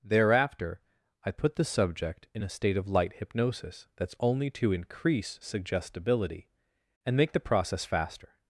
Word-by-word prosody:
Thereafter 110 -4 +4 0.4
I - - -2
put 150 0 0
the 170 - +3
subject 85 - -1
in 110 -2 -5
a 100 - -3
state 100 +2 0
of 100 0 -2
light 90 -3 +2
hypnosis 120 +1 -3
that's - - -5
only 130 +4 +2
to 115 -5 +1
increase 95 - -1
suggestibility, 95 0 -2 0.6
and 125 0 +1
make 150 +2 +5
the - - +2
process - - +1
faster. - - -3
110 Hz, 150 wpm, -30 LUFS, 90-125 Hz, 0.6 s, make